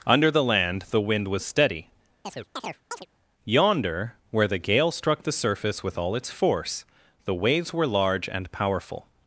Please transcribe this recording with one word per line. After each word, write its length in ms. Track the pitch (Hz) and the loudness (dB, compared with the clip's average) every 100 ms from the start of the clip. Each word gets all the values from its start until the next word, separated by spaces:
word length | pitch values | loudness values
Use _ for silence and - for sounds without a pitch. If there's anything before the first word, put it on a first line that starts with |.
Under 260 | - 131 156 | 4 4 4
the 120 | 151 | 2
land 420 | 127 104 90 92 - | 2 2 2 -2 0
the 120 | 113 | 0
wind 260 | 104 107 98 | 2 -2 0
was 180 | 95 | -4
steady; 460 | - - 143 82 - _ _ _ - - - - - - _ - - _ _ _ | -2 0 0 0 -12 _ _ _ -14 -14 -12 -10 -10 -12 _ -16 -16 _ _ _
yonder, 720 | - 120 196 185 95 82 113 - _ | 0 4 4 2 -2 -4 -6 -10 _
where 160 | 110 104 | 2 2
the 120 | 95 | 2
gale 340 | - 110 165 | 2 2 2
struck 300 | - - 151 | 0 -2 0
the 100 | - | -2
surface 500 | - 113 101 107 - | -2 -2 0 -2 -2
with 160 | 98 92 | -6 -4
all 160 | 87 | -4
its 160 | 117 - | -4 -6
force, 540 | - 185 92 - - - _ _ _ | 0 0 2 -4 -10 -14 _ _ _
the 100 | - | -4
waves 380 | 90 107 160 165 | 0 2 2 -2
were 160 | 165 151 | -2 0
large 400 | 101 95 95 - | 2 2 0 -4
and 200 | 95 92 | -8 -8
powerful. 560 | - 101 92 - - - _ | -2 0 0 -4 -12 -14 _